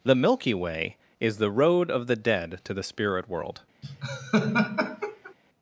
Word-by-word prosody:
The 135 +2 +6
Milky 130 - +3
Way 85 -3 -4 0.2
is 110 -2 0
the 105 -2 +1
road 170 +9 +4
of 120 -2 -1
the 125 - +3
dead 100 -6 -1
to - - -6
the 95 - -5
spirit 95 -2 -2
world." - - -7
110 Hz, 140 wpm, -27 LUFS, 95-130 Hz, 0.2 s, The